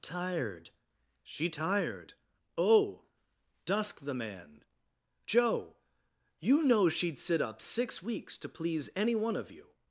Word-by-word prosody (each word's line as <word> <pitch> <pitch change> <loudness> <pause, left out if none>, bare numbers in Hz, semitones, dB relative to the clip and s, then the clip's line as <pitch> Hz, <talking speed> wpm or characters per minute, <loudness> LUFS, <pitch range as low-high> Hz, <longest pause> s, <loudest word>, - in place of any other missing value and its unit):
"Tired? 160 - -5 0.5
She 160 - -4
tired! 175 +5 -3 0.4
Oh, 415 -3 +3 0.6
dusk 210 +1 +1
the 140 -1 -6
man! 95 -11 -10 0.6
Joe, 235 +1 +1 0.6
YOU 290 +5 +3
know 220 - +4
she'd 165 -2 0
sit 170 -2 +3
up 110 -6 -4
six 240 +1 +6
weeks 225 +5 -3
to - - -8
please 165 -3 -3
any 215 +5 0
one 225 0 -1
of - - -7
you!" - - -21
180 Hz, 125 wpm, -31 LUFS, 145-225 Hz, 0.6 s, six